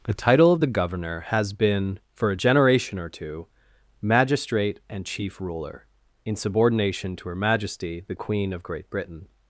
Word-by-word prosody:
The 105 - -1
title 130 - +7
of 175 -2 +3
the 155 - +4
governor 90 - -3
has 110 -3 0
been, 100 -2 0 0.2
for 115 -3 0
a 100 - -1
generation 125 -2 +4
or 85 - -7
two, 80 0 -11 0.5
"Magistrate 115 -2 +2
and 95 -4 -9
Chief 95 -1 -7
Ruler, 85 -4 -9 0.4
in 110 -1 -3
subordination 105 -4 +1
to 90 - -11
her 85 - -8
Majesty 100 -4 -2
the - - -7
Queen 100 -2 -3
of 90 -1 -8
Great - - -10
Britain." 80 -2 -8
100 Hz, 165 wpm, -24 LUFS, 90-115 Hz, 0.5 s, title